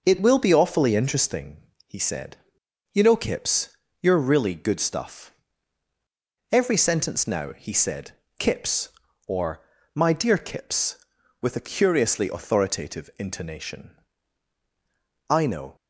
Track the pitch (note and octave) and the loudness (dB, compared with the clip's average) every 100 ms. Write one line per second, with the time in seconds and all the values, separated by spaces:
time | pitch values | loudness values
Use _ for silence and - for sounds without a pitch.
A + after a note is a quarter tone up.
0 | - F#3 G#3+ C4 G#3 D#3 F3+ - C3 G#2 | 2 4 4 4 6 6 4 4 4 2
1 | C3+ C3+ - E2+ C#2+ D2 _ _ _ G2 | 0 -2 -2 -4 -10 -20 _ _ _ -8
2 | - C#2+ - - _ _ _ _ _ G3+ | -6 -6 -12 -18 _ _ _ _ _ 4
3 | G#3+ A3+ - F2+ - - - _ _ _ | 4 4 0 -6 -2 -4 -4 _ _ _
4 | F3 F3+ C3 D3 G#2 E2+ G#2+ F#2 - D2 | 2 2 4 2 2 -2 -2 -2 -4 -6
5 | B1 - - _ _ _ _ _ _ _ | -10 -16 -20 _ _ _ _ _ _ _
6 | _ _ _ _ _ B3 B3 A3 - E3 | _ _ _ _ _ 0 2 0 0 0
7 | - - - F2 C#2+ C#2 - G2+ - D2 | -2 -4 -2 -4 -6 -10 -6 -2 -2 -4
8 | C#2+ _ _ _ - - - - - _ | -12 _ _ _ -2 -2 -4 -6 -8 _
9 | _ _ - F#2 E2+ D2 _ _ _ D3 | _ _ -6 -4 -4 -6 _ _ _ -2
10 | E3 D#3+ A#3+ G3+ - - _ - - - | 0 0 0 0 -2 -12 _ -6 -6 -10
11 | _ _ _ _ B2 A#2+ - - G3 E3 | _ _ _ _ -4 -4 -8 0 2 4
12 | A2+ - G2+ - - G#2+ G2 - D2 E2 | 0 0 -4 -4 0 2 2 -2 -8 -12
13 | - - G2 - E2 D#2 - - - _ | -14 -10 -10 -8 -10 -10 -12 -14 -18 _
14 | _ _ _ _ _ _ _ _ _ _ | _ _ _ _ _ _ _ _ _ _
15 | _ _ _ D#3 D3+ E2 C2+ _ | _ _ _ 0 0 -4 -10 _